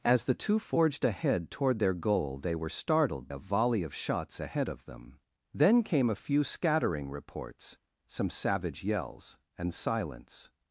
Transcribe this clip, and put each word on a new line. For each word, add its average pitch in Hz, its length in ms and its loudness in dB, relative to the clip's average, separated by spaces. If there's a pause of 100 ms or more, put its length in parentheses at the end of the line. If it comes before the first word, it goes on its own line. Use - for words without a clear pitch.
As 123 200 4
the 127 100 2
two 208 240 0
forged 160 480 2
ahead 101 460 0
toward 131 260 0
their 95 160 4
goal 82 460 0
they 85 160 0
were 80 180 -4
startled 107 560 0
a 71 100 -8
volley 101 460 0
of 76 100 -6
shots - 460 -4
ahead 87 300 -2
of 67 160 -8
them. 60 340 -14 (320)
Then 202 300 6
came 139 260 2
a 107 80 2
few 143 280 0
scattering 113 680 0
reports, 69 680 -10 (280)
some - 240 -2
savage 90 540 -2
yells, 73 540 -4 (200)
and 87 160 -2
silence. 82 800 -4 (180)